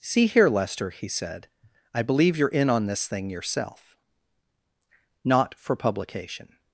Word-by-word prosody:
"See 235 -1 +4
here, 220 0 +7
Lester," 95 -3 -2
he - - -11
said, - - -6 0.5
"I 120 - 0
believe 150 +9 +3
you're 145 -2 +2
in 140 -3 +2
on 115 -3 +1
this 100 0 -2
thing 95 -1 -6
yourself." 90 -2 -6 1.3
"Not 130 0 +3
for - - -3
publication." - - -6
130 Hz, 145 wpm, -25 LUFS, 100-155 Hz, 1.3 s, here